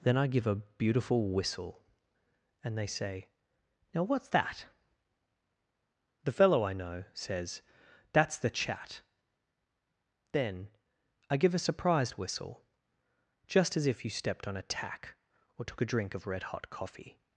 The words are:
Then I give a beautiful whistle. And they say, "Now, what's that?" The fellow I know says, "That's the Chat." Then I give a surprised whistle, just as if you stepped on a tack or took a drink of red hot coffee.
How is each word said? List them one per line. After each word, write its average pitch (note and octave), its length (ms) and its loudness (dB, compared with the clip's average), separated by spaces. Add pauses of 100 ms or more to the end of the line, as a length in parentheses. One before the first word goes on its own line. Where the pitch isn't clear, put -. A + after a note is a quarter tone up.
Then B2 140 4
I C#3 80 4
give B2 220 2
a G#2 80 4
beautiful A2+ 720 0
whistle. F#2 540 -4 (800)
And A2+ 140 -4
they G#2 100 -2
say, G2 400 -6 (680)
"Now, E3+ 80 0
what's B3+ 300 -2
that?" - 380 0 (1600)
The D3 80 0
fellow E3+ 320 6
I F#2+ 100 0
know F2+ 300 -6 (100)
says, - 480 -6 (520)
"That's D3+ 240 4
the - 120 0
Chat." - 520 -6 (1300)
Then G2+ 380 -2 (600)
I C#3 60 4
give F3 200 4
a F3 40 2
surprised D#3+ 580 2
whistle, F#2 460 -8 (840)
just - 280 4
as D3+ 120 2
if B2 180 0
you A2 60 -2
stepped - 360 -4
on G2 100 -4
a F#2+ 60 -8
tack - 520 -10 (420)
or A#2+ 80 -6
took - 160 -8
a A2+ 100 0
drink G#2 240 0
of F#2+ 140 -8
red F#2 160 -4
hot - 260 -8
coffee. - 500 -12 (160)